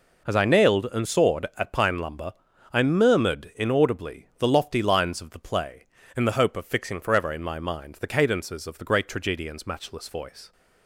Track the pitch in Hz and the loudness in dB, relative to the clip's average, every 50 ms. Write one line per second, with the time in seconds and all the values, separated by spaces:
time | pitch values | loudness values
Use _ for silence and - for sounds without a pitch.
0 | _ _ _ _ _ - 104 107 98 110 156 208 214 143 104 98 95 123 - 113 | _ _ _ _ _ 0 2 2 4 6 6 6 6 6 4 2 0 -2 -4 -4
1 | 113 - - 180 165 107 76 73 - - _ - 104 - - 127 110 95 90 87 | -4 0 2 4 4 4 2 0 -6 -10 _ -6 -6 -4 0 0 2 2 0 -2
2 | 82 78 76 76 80 90 - _ _ _ _ _ _ - - 120 127 139 160 190 | -6 -6 -8 -10 -12 -12 -12 _ _ _ _ _ _ -2 0 2 2 2 4 4
3 | 220 247 240 170 113 95 78 73 76 - _ - 110 117 127 139 151 127 110 85 | 6 6 6 4 2 0 0 -2 -8 -18 _ -4 -2 0 4 4 4 2 2 -6
4 | 85 76 62 62 - _ _ _ 123 123 135 147 147 - - 120 104 101 95 95 | -6 -12 -12 -12 -20 _ _ _ 0 2 2 2 0 0 -2 0 2 4 4 4
5 | 87 87 87 - 87 80 - 85 - - 117 92 78 67 62 - _ _ _ _ | 2 0 -4 -8 -12 -14 -18 -20 -10 -4 -4 -4 -4 -6 -12 -20 _ _ _ _
6 | - - - 127 120 113 107 - 123 107 - 98 - - - 120 - - 104 85 | -20 -10 -4 0 0 0 2 2 0 0 0 -6 -8 -4 -6 -6 -4 -6 -10 -8
7 | - - 113 104 85 80 78 80 85 82 80 80 82 90 85 78 69 71 73 - | -2 2 2 2 2 0 -6 -4 -6 -6 -6 -4 -4 -6 -6 -6 -8 -16 -10 -10
8 | - - - 143 151 123 107 90 - - - 80 - 80 78 - 92 - 110 101 | -10 -4 0 0 2 2 0 -4 -4 -8 -12 -10 -12 -12 -12 -14 -2 0 0 0
9 | - - - 104 - 98 90 82 82 78 76 78 - 92 82 - - - - 78 | 0 -2 -8 -6 -4 -4 -4 -4 -6 -10 -10 -10 -10 -10 -10 -10 -12 -14 -14 -14
10 | - - - 82 69 69 _ - - - _ _ _ _ _ _ _ | -14 -10 -10 -10 -10 -10 _ -20 -20 -20 _ _ _ _ _ _ _